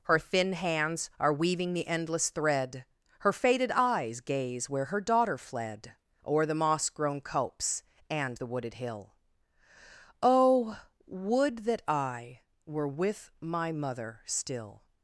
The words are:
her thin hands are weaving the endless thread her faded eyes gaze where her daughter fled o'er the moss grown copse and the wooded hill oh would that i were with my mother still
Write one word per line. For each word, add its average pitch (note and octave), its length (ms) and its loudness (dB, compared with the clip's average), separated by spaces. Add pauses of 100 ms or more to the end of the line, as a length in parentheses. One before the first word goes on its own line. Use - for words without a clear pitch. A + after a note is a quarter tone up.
her D#3+ 160 4
thin F#3 340 0
hands E3 560 -2 (100)
are D3+ 140 4
weaving F3 400 0
the F3 140 -4
endless E3 420 -2
thread C3+ 560 0 (340)
her G3+ 120 2
faded B3+ 400 2
eyes F3+ 480 0
gaze B2+ 480 -4
where C3+ 180 -2
her F3 140 -2
daughter A3+ 380 2
fled A2 580 -8 (300)
o'er D3+ 220 2
the D#3 80 -2
moss D#3 340 2
grown C#3+ 320 -2
copse - 640 -4 (260)
and C3+ 300 -4
the B2+ 120 -6
wooded A#2 280 -4
hill A2+ 400 -8 (1080)
oh B3+ 600 6 (240)
would A3+ 520 0
that A3 280 -2
i B2+ 540 -4 (260)
were D3+ 220 -2
with F3+ 420 -4 (100)
my E3 300 -4
mother B2 540 -6
still A2 580 -8 (220)